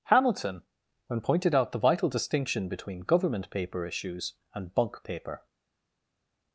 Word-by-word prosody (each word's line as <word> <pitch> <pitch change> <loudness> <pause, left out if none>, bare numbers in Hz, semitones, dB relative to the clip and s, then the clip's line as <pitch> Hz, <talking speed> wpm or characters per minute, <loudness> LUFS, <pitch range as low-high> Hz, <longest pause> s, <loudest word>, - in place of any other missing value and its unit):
Hamilton 185 - +4 0.4
when 115 -1 -2
pointed 170 - +3
out 130 -4 +4
the 120 - -2
vital 165 +11 +4
distinction 125 -5 -1
between 95 0 -7
government 120 - +2
paper 90 -2 -4
issues 90 0 -5 0.2
and 95 -3 -8
bunk 120 -3 0
paper. - - -8
110 Hz, 130 wpm, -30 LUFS, 90-150 Hz, 0.4 s, Hamilton